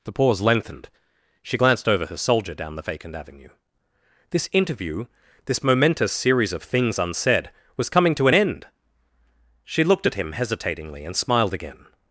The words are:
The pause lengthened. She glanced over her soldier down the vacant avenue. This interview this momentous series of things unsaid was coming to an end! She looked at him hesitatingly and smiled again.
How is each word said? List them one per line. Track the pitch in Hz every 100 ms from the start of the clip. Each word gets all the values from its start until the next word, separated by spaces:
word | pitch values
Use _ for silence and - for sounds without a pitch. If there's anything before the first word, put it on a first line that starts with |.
The | -
pause | 104 135 98
lengthened. | 107 113 - 85 - _ _ _ _ _
She | - -
glanced | 127 117 -
over | 98 82
her | 82
soldier | - 117 90
down | 80 80 78
the |
vacant | 82 80 82 80
avenue. | 73 71 65 _ _ _ _ _ _ _ _
This | 175 -
interview | 190 185 123 87 80 120 _ _ _ -
this | 127
momentous | 131 127 151 - 107
series | - 127 127 104
of | 87
things | - 123 120 98
unsaid | 87 87 131 104 - _ _ -
was | 123
coming | 175 175
to | 151 131
an |
end! | 165 202 76 - _ _ _ _ _ _ _ _ _
She | - -
looked | 165 190
at | -
him | - 82
hesitatingly | 80 123 - 92 76 78 73
and | 76
smiled | 92 - 120 104
again. | 85 76 - - _ _